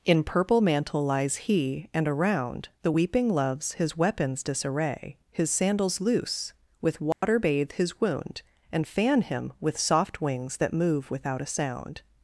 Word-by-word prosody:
In 165 -3 +5
purple 185 +9 +3
mantle 150 -4 +2
lies 140 0 +1
he, 155 - -1
and 160 -1 +1
around, 155 - 0
The 170 - +2
weeping 185 +9 +2
Loves 135 0 -1
his 165 -2 -2
weapons 165 -7 0
disarray, 140 0 -3
His 165 -3 -1
sandals 190 +2 +2
loose, 230 +6 -1 0.3
with 160 -1 -1
water 190 +9 +1
bathe 145 -7 +1
his 175 -2 -2
wound, 185 -4 -2 0.3
And 160 -2 -1
fan 240 - +3
him 65 - -4
with 155 0 -2
soft 160 +3 +2
wings 130 -3 -3
that - - 0
move 165 -6 0
without 135 0 -4
a 140 - -6
sound. 140 -6 -4
160 Hz, 155 wpm, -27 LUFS, 140-185 Hz, 0.3 s, In